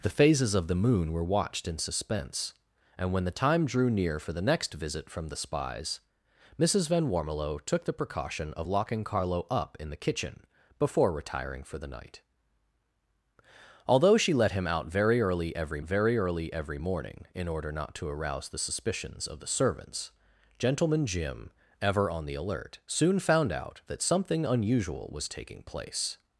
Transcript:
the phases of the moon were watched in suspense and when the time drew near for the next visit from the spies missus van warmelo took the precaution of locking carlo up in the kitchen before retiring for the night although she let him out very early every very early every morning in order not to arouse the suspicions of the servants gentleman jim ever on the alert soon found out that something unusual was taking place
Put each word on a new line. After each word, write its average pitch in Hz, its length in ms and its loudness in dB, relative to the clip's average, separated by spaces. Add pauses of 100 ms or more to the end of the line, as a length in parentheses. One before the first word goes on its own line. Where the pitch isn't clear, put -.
the 101 80 0
phases 139 460 6
of 87 120 2
the 90 80 2
moon 92 360 4
were 82 120 0
watched 95 440 -2
in 82 100 -4
suspense - 760 -6 (420)
and 92 160 0
when 92 120 2
the 90 140 -4
time 156 280 2
drew 123 220 4
near 87 300 2
for 82 140 -8
the 85 80 -2
next 135 320 0
visit 76 380 -6
from 80 160 -6
the 73 80 -8
spies 65 640 -6 (580)
missus 170 300 4
van 170 200 2
warmelo 76 560 -2
took - 220 -2
the - 80 -2
precaution 78 640 -4
of 82 120 -4
locking 104 380 0
carlo 90 460 0
up - 280 -2
in 78 120 -8
the - 100 -10
kitchen - 460 -4 (340)
before 147 320 4
retiring 67 520 -6
for - 140 -10
the 73 100 -8
night - 340 -14 (1700)
although 165 280 8
she 196 180 4
let 110 200 4
him 92 140 0
out 82 200 0
very 107 320 4
early 87 340 0
every 76 300 -4
very 104 320 2
early 87 340 0
every 73 280 -6
morning 80 560 -4
in 90 120 -4
order 78 260 -4
not 76 240 -6
to 87 120 -6
arouse 73 400 -4
the - 100 -10
suspicions - 680 -6
of - 120 -10
the - 120 -8
servants - 600 -2 (460)
gentleman 151 480 2
jim 76 460 -4 (300)
ever 101 280 4
on 82 140 -4
the 71 120 -4
alert 82 500 -6
soon 185 340 4
found 160 320 4
out 65 360 -6
that - 140 -6
something 165 440 2
unusual 107 680 0
was 73 160 -6
taking - 340 -12
place - 540 -8 (240)